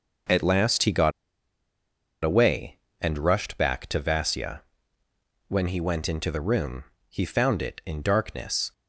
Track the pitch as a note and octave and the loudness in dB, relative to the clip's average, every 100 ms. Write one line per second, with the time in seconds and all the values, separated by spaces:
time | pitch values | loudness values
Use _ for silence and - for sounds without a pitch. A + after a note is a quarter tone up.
0 | _ _ - F#2 F2 F#2+ G2+ - - F2+ | _ _ 0 2 4 4 2 2 2 4
1 | D#2 - _ _ _ _ _ _ _ _ | 2 0 _ _ _ _ _ _ _ _
2 | _ _ D#2+ G2 A#2 - - _ _ _ | _ _ 2 4 4 2 -8 _ _ _
3 | E2+ D2+ D#2+ G2+ - - C#2+ C2 - E2+ | -4 0 2 0 -2 -2 -2 -2 -4 -4
4 | D2+ D#2+ D2+ - G1+ - _ _ _ _ | 0 -2 -2 -4 -6 -10 _ _ _ _
5 | _ _ _ _ _ F#2+ F2+ F2+ E2+ E2 | _ _ _ _ _ -2 0 -2 -2 -2
6 | E2 D#2+ E2 D2+ D#2+ A#2 C#2+ B1+ - _ | -2 -2 -2 -2 0 0 -2 -8 -14 _
7 | _ - F2+ - C3 F#2+ B1+ - - D2+ | _ -4 -2 0 0 0 -4 -8 -8 -4
8 | D2 G#2 - - - - - _ | 0 0 0 -10 -6 -6 -6 _